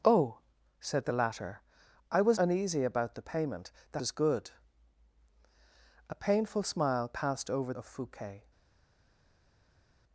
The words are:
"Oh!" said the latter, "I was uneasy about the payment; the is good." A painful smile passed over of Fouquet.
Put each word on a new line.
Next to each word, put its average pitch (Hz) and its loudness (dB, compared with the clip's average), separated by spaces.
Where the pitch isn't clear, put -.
"Oh!" 170 6
said - -4
the 123 0
latter, 113 -2
"I 190 2
was 220 4
uneasy 175 0
about 120 -2
the 110 -10
payment; 131 -6
the 143 -6
is 123 -4
good." 147 0
A - -6
painful 208 0
smile 131 0
passed - -4
over 127 -2
of 120 -8
Fouquet. 104 -12